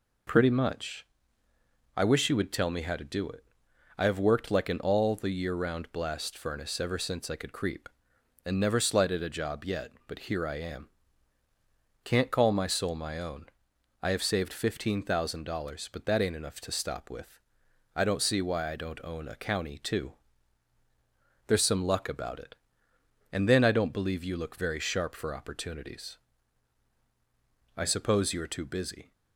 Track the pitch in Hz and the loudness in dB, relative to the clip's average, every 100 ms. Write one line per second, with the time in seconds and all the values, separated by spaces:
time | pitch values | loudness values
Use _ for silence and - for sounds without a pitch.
0 | _ _ - 117 127 123 123 - - - | _ _ 4 6 8 4 0 -2 -10 -12
1 | - _ _ _ _ _ _ _ _ - | -18 _ _ _ _ _ _ _ _ 0
2 | 101 139 - 131 95 - 90 87 80 80 | 4 4 4 2 0 0 0 0 -2 -4
3 | 73 101 87 - _ _ _ _ _ - | -2 -4 -4 -8 _ _ _ _ _ 2
4 | 101 95 101 117 - 98 - 90 95 104 | 2 4 4 4 4 2 2 0 4 4
5 | 107 107 98 92 90 90 87 85 82 85 | 4 2 -2 0 -2 -2 -2 -4 -6 -4
6 | 80 76 - - - 73 73 - 90 90 | -4 -4 -6 -6 -8 -6 -6 -4 -2 -2
7 | - 87 - 78 - - 95 - - _ | -4 -6 -6 -8 -8 -4 -4 -4 -14 _
8 | _ _ _ _ - 95 104 117 - 107 | _ _ _ _ -2 0 2 2 4 4
9 | 92 90 82 85 76 73 87 87 64 - | 4 2 -2 -4 -4 -4 -4 -4 -6 -16
10 | - 73 - 98 80 73 82 69 - _ | -14 -12 -4 -2 -2 -4 -6 -10 -14 _
11 | _ _ _ _ _ _ _ _ _ _ | _ _ _ _ _ _ _ _ _ _
12 | - 120 127 - 113 101 92 - 90 82 | 0 2 2 4 4 4 0 0 -2 -4
13 | 78 80 87 73 80 _ _ _ _ _ | -6 -6 -6 -8 -16 _ _ _ _ _
14 | 90 95 - 101 90 - 113 - 113 101 | 0 0 2 0 0 -2 -2 0 -2 -2
15 | 98 87 82 82 80 82 73 78 - - | 0 0 0 -4 -6 -6 -6 -10 -10 -6
16 | - 107 95 80 73 - - - - 65 | 0 2 2 -2 -8 -10 -6 -4 -4 -6
17 | - 60 - - _ _ _ _ _ - | -8 -12 -12 -20 _ _ _ _ _ 0
18 | 98 98 - 104 90 87 80 80 82 80 | 2 2 2 0 0 0 -2 -4 -8 -8
19 | - 80 78 - - 101 80 71 - 104 | -8 -8 -8 -8 -2 -2 -2 -8 -4 -2
20 | 65 - _ _ _ _ _ _ _ _ | -4 -14 _ _ _ _ _ _ _ _
21 | _ _ _ _ - 104 - 95 90 95 | _ _ _ _ 2 4 4 2 2 0
22 | - 76 62 62 - - _ _ _ _ | 0 -6 -6 -8 -14 -20 _ _ _ _
23 | _ _ _ 98 98 127 120 113 98 101 | _ _ _ 0 6 6 6 4 2 0
24 | 95 92 87 90 80 - 90 78 - 95 | -2 -2 -2 -4 -6 -4 -2 -2 -2 0
25 | 82 - 78 69 - - - 76 - - | -2 -4 -6 -6 -10 -8 -8 -8 -10 -12
26 | - - _ _ _ _ _ _ _ _ | -14 -16 _ _ _ _ _ _ _ _
27 | _ _ _ _ _ _ _ - 87 95 | _ _ _ _ _ _ _ -4 0 0
28 | - 104 92 87 80 - 73 92 82 - | 4 4 4 -2 -4 -6 -4 -4 -4 -10
29 | - _ _ | -18 _ _